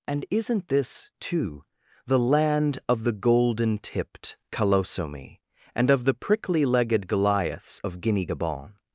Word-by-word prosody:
And 145 0 -3
isn't 215 -2 0
this, 140 - 0
too, 100 - -3 0.4
the 130 0 +3
land 150 +2 +2
of 120 -2 +1
the 120 - +2
golden 115 0 +2
tipped - - -4
calosomi? 90 -9 -1 0.4
and 125 +3 +3
of 135 -3 +5
the 135 0 +3
prickly 180 -8 +1
legged 115 -6 +2
goliaths 100 -2 0
of 90 -2 -6
Guinea 105 -5 0
Gabon? 80 +2 -5
120 Hz, 135 wpm, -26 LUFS, 100-145 Hz, 0.4 s, of